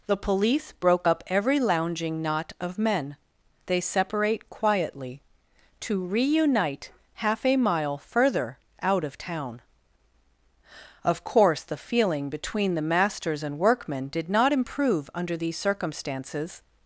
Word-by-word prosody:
The 200 -1 +2
police 210 +10 +1
broke 180 -1 +3
up 165 0 +3
every 205 +10 +2
lounging 165 -6 0
knot 155 0 -2
of 180 +2 -6
men: 180 -11 0 0.5
they 180 -1 +1
separate 210 +4 0
quietly, 145 -11 -1 0.6
to 195 -5 -2
reunite 235 - +1 0.2
half 220 +2 -1
a 260 +1 +5
mile 160 - +1
further 145 - 0 0.2
out 190 -3 +1
of 135 -2 -8
town. 140 -9 -7 1.4
Of 170 0 0
course 180 -9 +5
the 160 -2 -7
feeling 175 -13 0
between 185 +6 -2
the 155 - -1
masters 165 -2 +1
and 145 0 -5
workmen 170 - +1
did 165 +3 -5
not 235 +8 +4
improve 250 - 0
under 175 -1 -3
these 165 0 -4
circumstances. 155 -5 -4
180 Hz, 130 wpm, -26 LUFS, 155-215 Hz, 1.4 s, a